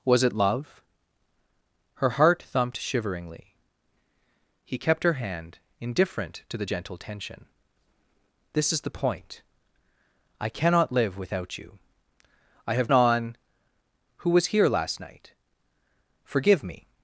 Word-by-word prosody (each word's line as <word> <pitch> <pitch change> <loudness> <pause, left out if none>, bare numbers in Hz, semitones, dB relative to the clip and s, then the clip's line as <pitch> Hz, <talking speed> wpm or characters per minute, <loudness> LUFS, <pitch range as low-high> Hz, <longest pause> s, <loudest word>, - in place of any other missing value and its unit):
Was 125 -1 +5
it 125 - +3
love? 105 +9 -1 1.1
Her 130 -2 +1
heart 155 +8 +5
thumped 125 -1 -2
shiveringly. 90 -9 -5 1.1
He 125 - -6
kept 160 0 +1
her 170 -1 +5
hand, 90 - -8 0.2
indifferent 120 - -1
to - - -6
the - - -4
gentle - - -5
tension. 105 -2 -11 1.1
'This 150 -1 +2
is 160 -2 +1
the - - -7
point: - - -4 1.0
I 110 - -3
cannot 170 +3 +3
live 110 -7 +1
without 95 -1 -6
you: - - -17 0.9
I 115 - -2
have 125 -1 +1
on... 120 -2 +4 0.8
Who 175 - -1
was 175 0 +5
here 215 +1 +4
last - - -1
night? - - -17 0.9
Forgive 200 -7 +4
me.' 90 - -12
125 Hz, 125 wpm, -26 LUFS, 100-155 Hz, 1.1 s, Was